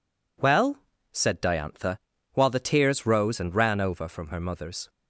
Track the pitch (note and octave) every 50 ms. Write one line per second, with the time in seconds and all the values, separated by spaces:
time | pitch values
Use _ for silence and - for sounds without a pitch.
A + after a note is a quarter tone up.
0 | _ _ _ _ _ _ _ _ - C#3 C#3+ F3 B3 C#4 C#4+ _ _ _ _ _
1 | _ _ - - - A#2 F#2 - - F2+ F2 D#2 D2 - _ _ - F#2 F#2 -
2 | _ _ _ _ _ _ _ C3+ C3+ C3 A#2+ B2+ - - - D3 C#3+ C#3 C#3 -
3 | - A2+ A2+ G#2+ G#2 G#2+ A#2 - F2+ F2+ E2+ G#2+ A2+ A2+ G#2 G2+ G2 F#2+ F2 -
4 | E2 E2+ - - E2 D#2+ F#2 E2+ F2 F2+ F2 - - E2 F2+ - - _ _ _
5 | _